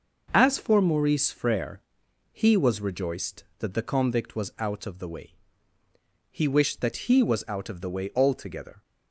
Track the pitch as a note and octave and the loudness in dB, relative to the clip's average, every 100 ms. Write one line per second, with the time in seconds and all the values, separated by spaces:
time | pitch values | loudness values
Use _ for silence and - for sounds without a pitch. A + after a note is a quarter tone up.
0 | _ _ _ F3+ C4+ - - G#3+ F#3 D3+ | _ _ _ 2 2 2 2 4 4 2
1 | D3 D3 - - A#2+ G#2 D2 F#2 _ _ | 2 2 -2 -2 0 0 -2 -10 _ _
2 | _ _ _ - A3 G#3+ C3+ G#2 G2+ F#2 | _ _ _ 0 4 4 2 2 -4 -4
3 | F2 E2+ - - _ _ G#2 G#2 - C3+ | -4 -4 -8 -12 _ _ -4 -4 -2 0
4 | C3 A#2+ A2+ A2 G2+ - G#2+ G#2 G#2+ F#2 | 0 0 -4 -6 -8 -6 -6 -4 -10 -8
5 | F2+ D#2+ D2+ _ _ _ _ _ _ _ | -8 -10 -12 _ _ _ _ _ _ _
6 | _ _ _ - D3 C#3 C#3+ - A#2+ - | _ _ _ -2 2 2 2 -2 -4 -4
7 | - C4 F3 A2 - G2+ G2 F2+ F#2 F#2 | 2 2 4 0 -2 -8 -6 -6 -6 -4
8 | G2 B2+ C#3 C3 F#2 D#2+ A1+ - _ _ | -2 2 2 0 -8 -10 -12 -18 _ _
9 | _ | _